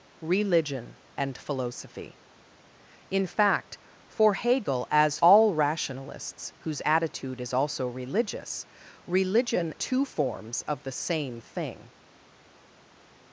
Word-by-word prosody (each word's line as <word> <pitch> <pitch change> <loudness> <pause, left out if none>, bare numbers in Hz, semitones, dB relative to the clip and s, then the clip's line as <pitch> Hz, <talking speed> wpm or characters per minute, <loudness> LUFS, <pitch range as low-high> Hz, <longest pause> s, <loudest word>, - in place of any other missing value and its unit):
RELIGION 165 - 0 0.2
AND 135 -2 -3
PHILOSOPHY. 130 -4 -7 0.9
In 195 0 +1
fact, 205 +2 +1 0.3
for 215 -2 +4
Hegel 205 - 0
as 150 -1 +4
all 205 +4 +8
rationalists 145 -3 -3
whose 155 -3 -4
attitude 150 -5 0
is 125 0 -6
also 130 0 0
religious, 130 - -3 0.4
religion 185 -2 +1
two 260 - 0
forms 120 - -3
of 145 -2 -4
the 135 - -6
same 135 -5 -3
thing. - - -8
150 Hz, 100 wpm, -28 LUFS, 130-190 Hz, 0.9 s, all